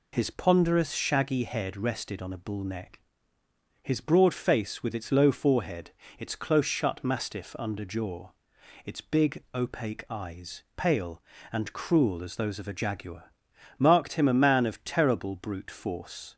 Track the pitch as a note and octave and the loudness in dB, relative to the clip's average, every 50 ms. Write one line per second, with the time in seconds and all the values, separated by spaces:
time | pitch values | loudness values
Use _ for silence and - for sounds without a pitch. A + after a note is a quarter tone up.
0 | _ _ - B2+ A2 - _ - - F3+ F3+ F#3 F3 E3 E3+ E3+ D#3+ - - - | _ _ -2 -2 -2 -2 _ 0 4 6 6 6 6 4 4 2 0 0 -4 -6
1 | - - D3+ C#3 C3 - C3+ B2+ A#2 G#2 - A#2 G2 F#2+ F#2 G2 G#2 A#2+ G#2 - | -2 0 2 2 2 2 0 -2 -2 -2 -4 -4 -4 -4 -4 -2 -2 -2 -2 -4
2 | - - G2+ F2+ F#2+ F#2 F#2 F2 _ G#2+ G2+ G2+ G2 F#2+ F#2+ F2+ - - - _ | -8 -8 -8 -6 -6 -8 -8 -8 _ -6 -4 -4 -4 -4 -6 -8 -10 -14 -20 _
3 | _ _ _ _ _ _ _ _ _ _ _ _ _ _ _ _ _ - C3 - | _ _ _ _ _ _ _ _ _ _ _ _ _ _ _ _ _ -4 -4 -4
4 | - - D#3 F#3 F#3 F3+ - - - - D#3 A#2 G2 - - - - A#2 G2+ A2+ | 0 2 6 6 6 6 4 0 2 2 2 2 2 -4 -8 -4 -4 -4 -4 -4
5 | - - C3+ C3+ C#3+ C#3+ B2+ - - C#3+ C3+ A#2+ F#2+ F2 F2+ E2+ E2+ - _ _ | -2 2 4 6 6 6 4 4 2 2 2 2 0 -4 -10 -10 -12 -14 _ _
6 | - - - - A2+ - - _ - - D#3 D#3 C#3 - - - - C#3 - - | -20 -20 -14 -14 -10 -12 -10 _ -2 2 2 2 2 2 -4 -2 -2 -2 -2 -2
7 | - B2+ C3 A#2+ - - - G2 - - - - A#2 G#2+ G#2+ G2+ G#2 F#2 G#2+ A2+ | -2 -2 -2 -2 -4 -8 -8 -10 -10 -10 -10 -6 -4 -4 -4 -4 -6 -6 -4 -4
8 | A2 G2 F2 F2 F2+ F#2+ _ _ _ _ _ _ - - - - _ - - - | -4 -4 -6 -8 -12 -16 _ _ _ _ _ _ -20 -20 -20 -12 _ -10 -12 -12
9 | - _ - D#3 D#3 D3 - - _ _ - B2+ B2 A#2+ - - A#2+ G#2+ A2+ - | -8 _ 2 2 2 2 0 -6 _ _ -4 -4 -4 -2 -4 -8 -6 -6 -6 -8
10 | - _ A#2 G#2+ F#2+ F2 E2+ F2 F2+ - - - _ _ _ - - F3 D#3 A2 | -8 _ -8 -8 -8 -8 -10 -12 -14 -14 -16 -16 _ _ _ -4 0 0 0 0
11 | F2+ E2+ E2 - _ _ - - - - - A2 G#2+ - _ - - - E3+ D#3+ | 0 -6 -8 -12 _ _ -20 -20 -14 -6 -4 -4 -4 -4 _ -10 -2 2 4 4
12 | C#3 G#2+ F2+ E2+ A2+ A2+ - - A2+ G#2 G2 G2+ F#2 G#2 G2 - A2+ G#2 G2+ - | 4 4 2 -2 -8 -8 -4 -4 -4 -4 -4 -6 -8 -8 -6 -4 -4 -4 -4 -6
13 | - F2+ E2+ - - _ _ _ _ _ _ _ - - - _ C3 D#3 F3 F3 | -10 -12 -12 -12 -16 _ _ _ _ _ _ _ -20 -20 -4 _ 6 6 6 6
14 | - - - D#3+ D3 C3+ B2 B2+ C#3+ C#3 C3+ C3 A#2+ A2+ G#2 - _ - - E3+ | 4 -2 0 2 4 4 6 6 6 6 6 4 2 0 -2 -6 _ -4 0 2
15 | D#3 C3+ A#2+ G2+ - G2 G2 F2+ - G#2+ G2+ F#2+ F#2 - - - - A2 F2+ F2+ | 4 4 2 0 -2 -6 -8 -6 -6 -6 -6 -6 -8 -12 -18 -8 -6 -6 -6 -6
16 | F#2 - - - - - - | -8 -12 -16 -16 -16 -16 -18